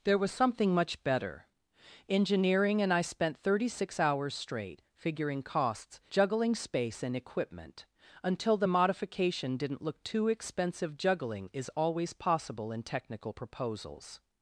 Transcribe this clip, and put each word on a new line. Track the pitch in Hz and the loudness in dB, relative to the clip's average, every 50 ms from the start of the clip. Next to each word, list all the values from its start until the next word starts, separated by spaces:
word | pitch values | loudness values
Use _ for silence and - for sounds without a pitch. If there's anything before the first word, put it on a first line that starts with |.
| _ | _
There | 202 202 | 4 4
was | 196 196 190 | 4 4 0
something | - - 254 254 240 - 220 190 180 | 2 2 2 2 4 2 2 4 4
much | 175 170 - - - _ | 4 2 0 -4 -4 _
better; | 143 131 127 98 92 69 - - _ _ _ _ _ _ _ - - - - _ - | 0 0 0 0 -4 -10 -12 -20 _ _ _ _ _ _ _ -20 -20 -20 -20 _ 0
engineering | 190 196 202 180 202 190 190 185 185 190 202 202 208 214 | 2 2 4 4 4 4 4 4 4 4 4 4 4 2
and | 202 190 | 2 4
I | 175 175 170 | 2 2 2
spent | - - _ 170 160 - | -2 -2 _ -2 -2 -2
thirty | - - 196 196 208 240 240 - - | -2 0 2 2 2 2 -2 -2 -4
six | 202 - - - | -6 -4 0 0
hours | 165 147 143 139 143 143 - | 2 2 2 0 -2 -4 -6
straight, | - - - 135 113 104 92 78 _ _ _ _ | -8 -8 -6 -6 -6 -6 -6 -10 _ _ _ _
figuring | _ - 170 156 156 151 147 139 139 131 | _ -6 -6 -4 -2 -4 -4 -4 -4 -8
costs, | - - 156 139 120 110 - - _ - - _ _ | -2 0 2 2 2 0 -4 -12 _ -20 -20 _ _
juggling | - 196 196 190 214 226 233 233 233 | 2 2 2 4 2 0 2 0 0
space | - - - - 131 120 117 - - - | -2 -4 -4 -2 -2 -2 -2 -4 -4 -4
and | 127 123 | -2 -4
equipment, | 127 - - - 185 143 - 87 87 82 - _ - - _ _ _ _ - - - - | -4 -6 -4 -4 -4 -4 -4 -8 -14 -14 -14 _ -20 -20 _ _ _ _ -20 -20 -6 -2
until | 180 185 - - 226 220 | -2 -2 0 2 2 4
the | 196 202 | 4 4
modification | 185 180 180 180 185 185 - - - - - 185 180 175 - - 127 131 | 4 4 4 4 4 2 -2 -6 -8 -2 0 0 0 0 -2 -4 -2 -2
didn't | 123 143 135 139 - | -2 -2 -4 -4 -4
look | - 156 - _ | -6 -8 -8 _
too | _ - - 220 214 220 | _ -4 -2 0 2 2
expensive | 226 _ - - - - 180 180 175 - 180 160 151 | 0 _ -4 -8 -4 -2 -2 -2 -2 -4 -6 -6 -6
juggling | - - 185 190 165 147 117 107 98 95 90 | -2 0 0 0 0 -2 -6 -6 -6 -8 -8
is | - 135 127 - - | -8 -8 -8 -6 -2
always | 151 160 165 165 170 170 170 - | 0 0 0 0 -2 -4 -4 -6
possible | _ - 185 165 156 - - 120 110 107 110 | _ 0 0 0 0 0 -8 -8 -8 -6 -6
in | 113 113 | -6 -8
technical | 113 - - 131 _ _ 113 107 - 110 | -6 -6 -6 -6 _ _ -12 -8 -8 -10
proposals. | - - 123 - - - 135 117 110 104 - 82 73 71 - - - - _ _ _ _ | -8 -8 -12 -14 -8 -6 -4 -4 -4 -6 -10 -12 -14 -14 -16 -18 -18 -20 _ _ _ _